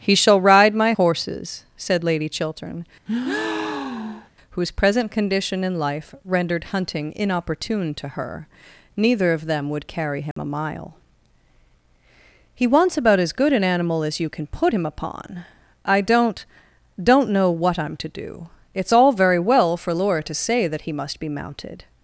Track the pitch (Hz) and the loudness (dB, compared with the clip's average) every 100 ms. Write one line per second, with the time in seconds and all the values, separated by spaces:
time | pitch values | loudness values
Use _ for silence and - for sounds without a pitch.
0 | - 196 - 202 190 196 214 214 220 214 | 2 4 6 6 8 8 6 4 0 4
1 | 175 165 - - - - _ _ - 180 | 2 2 -6 -10 -12 -16 _ _ -4 -2
2 | 170 160 151 - 156 - 170 170 170 _ | 0 -2 -4 -4 -6 -6 -12 -12 -14 _
3 | - 233 254 415 440 320 320 294 269 233 | -6 -4 -4 -4 -4 -6 -6 -8 -8 -8
4 | 220 214 - _ _ - 175 - 202 220 | -10 -12 -18 _ _ -6 -6 2 2 2
5 | 220 220 202 196 - 185 185 180 143 147 | -2 -2 0 -2 -2 -4 -2 -2 -4 -4
6 | - - 190 180 175 170 - 196 180 156 | -10 -20 -4 -2 0 -4 -4 -6 -4 -6
7 | 151 - 208 180 170 160 - 220 170 147 | -6 -4 -2 -2 -4 -8 -4 -4 -4 -6
8 | 143 - - - 156 _ - - _ - | -10 -8 -8 -10 -14 _ -20 -20 _ 0
9 | 226 233 180 160 160 151 143 151 - 175 | 0 2 2 0 -2 -4 -2 -6 -6 -6
10 | 151 143 143 147 147 147 156 - - - | -4 -4 -8 -8 -8 -6 -6 -8 -14 -20
11 | _ _ _ _ _ _ _ _ _ _ | _ _ _ _ _ _ _ _ _ _
12 | _ _ - _ _ - 247 277 370 311 | _ _ -20 _ _ -2 4 4 4 4
13 | 233 196 170 - 294 262 185 180 170 165 | 4 4 2 2 2 4 2 0 0 0
14 | 156 - 160 - 151 - - 208 160 - | -2 -4 -6 -6 -10 0 0 2 -2 -6
15 | - - - 175 175 _ _ _ - 196 | -8 -10 -14 -16 -16 _ _ _ 0 2
16 | 196 233 233 - - _ _ _ _ - | 4 4 2 -2 -16 _ _ _ _ -2
17 | 180 262 233 196 185 170 175 170 151 156 | 6 6 6 2 2 2 0 0 -6 -8
18 | 156 - - - 170 - _ - 185 233 | -10 -10 -12 -12 -16 -20 _ -8 2 6
19 | 269 214 185 175 185 262 175 170 - 170 | 6 6 2 4 4 4 4 0 -4 -2
20 | 202 165 - 156 - 240 175 151 - 147 | 0 -2 -4 -6 -2 0 0 -4 -6 -6
21 | 139 - 156 147 151 143 - 185 - _ | -8 -8 -8 -8 -10 -12 -14 -16 -20 _